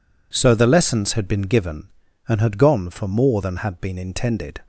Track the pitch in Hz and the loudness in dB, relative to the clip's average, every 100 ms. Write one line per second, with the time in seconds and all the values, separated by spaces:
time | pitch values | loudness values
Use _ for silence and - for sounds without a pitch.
0 | _ _ _ - 127 113 117 139 - 117 | _ _ _ 0 2 4 4 4 2 -2
1 | 101 113 98 101 95 117 87 76 - _ | -2 -4 -2 -4 0 0 0 -10 -14 _
2 | _ _ - 110 113 101 143 127 87 - | _ _ -4 0 0 4 4 4 -2 -8
3 | 98 104 139 107 92 90 107 87 98 92 | -4 2 2 2 -2 -4 -6 -6 -8 -8
4 | 92 90 120 110 73 - | -8 -4 -2 -2 -6 -12